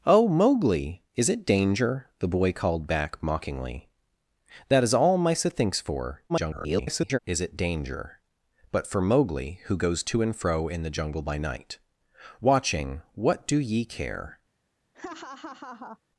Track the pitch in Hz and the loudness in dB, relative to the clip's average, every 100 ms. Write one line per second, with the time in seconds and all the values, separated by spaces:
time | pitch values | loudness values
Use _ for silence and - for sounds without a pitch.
0 | - 202 226 160 226 269 139 82 71 87 | 8 6 6 6 6 6 4 2 -2 -8
1 | _ - 117 233 190 98 98 101 117 131 | _ 0 0 0 2 4 4 2 0 -2
2 | - _ 90 90 92 - 95 85 78 80 | -10 _ -2 2 2 2 0 0 -2 -2
3 | 76 - 78 78 - 67 64 62 - _ | -2 -4 -4 -4 -4 -8 -8 -10 -14 _
4 | _ _ _ _ _ - - 135 120 120 | _ _ _ _ _ -20 2 2 4 4
5 | 165 185 175 165 180 - 107 - - 69 | 4 4 2 2 -2 0 0 0 -4 -4
6 | 62 71 _ 165 80 - 151 - - - | -6 -10 _ -2 -2 -6 -2 -2 -2 -4
7 | 160 135 - 85 92 - 87 82 67 - | -2 -2 -2 -4 -4 -2 -2 -2 -4 -8
8 | - - _ _ _ _ _ 95 - 101 | -12 -18 _ _ _ _ _ -4 -2 0
9 | 92 131 117 69 67 87 - 92 87 87 | 2 4 2 -2 -6 -10 -4 -2 0 -2
10 | - 117 110 110 90 80 80 85 80 78 | -2 0 0 -2 -2 -2 -2 -4 -6 -4
11 | 78 78 76 73 76 62 - - _ _ | -4 -4 -4 -4 -4 -8 -12 -20 _ _
12 | _ _ - - 120 135 - 82 69 71 | _ _ -20 -2 2 2 2 -4 -4 -8
13 | - - 120 180 - 147 123 110 113 - | -14 -2 0 0 -2 -2 0 -2 -2 -8
14 | 65 50 50 - _ _ _ _ _ - | -8 -8 -12 -18 _ _ _ _ _ -16
15 | 370 320 254 269 311 262 269 240 220 226 | -14 -14 -16 -16 -16 -16 -16 -16 -16 -18
16 | _ | _